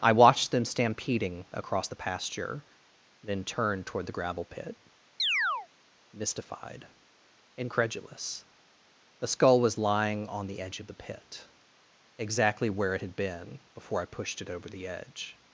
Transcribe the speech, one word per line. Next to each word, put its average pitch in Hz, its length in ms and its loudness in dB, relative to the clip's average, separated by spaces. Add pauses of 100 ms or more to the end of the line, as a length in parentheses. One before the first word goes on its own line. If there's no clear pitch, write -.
I 113 100 8
watched 120 360 10
them 123 160 2
stampeding 110 880 -2
across - 340 -2
the - 100 -10
pasture, 95 680 -6 (580)
then 98 220 -4
turned 101 420 -2
toward 90 200 -4
the 90 80 -8
gravel 87 320 -4
pit, - 320 -12 (1400)
mystified, - 720 -8 (720)
incredulous. - 880 -4 (760)
The 123 80 -4
skull 127 340 6
was 113 180 2
lying 104 500 0
on 101 180 -6
the 95 120 -8
edge 92 200 -8
of 107 100 -12
the - 60 -16
pit, - 540 -14 (720)
exactly 110 500 2
where 95 280 0
it - 60 -4
had 92 140 -8
been 92 440 -6 (160)
before - 260 -4
I 87 60 -6
pushed - 340 -8
it 92 80 -8
over 90 180 -8
the 92 200 -10
edge. - 520 -10 (140)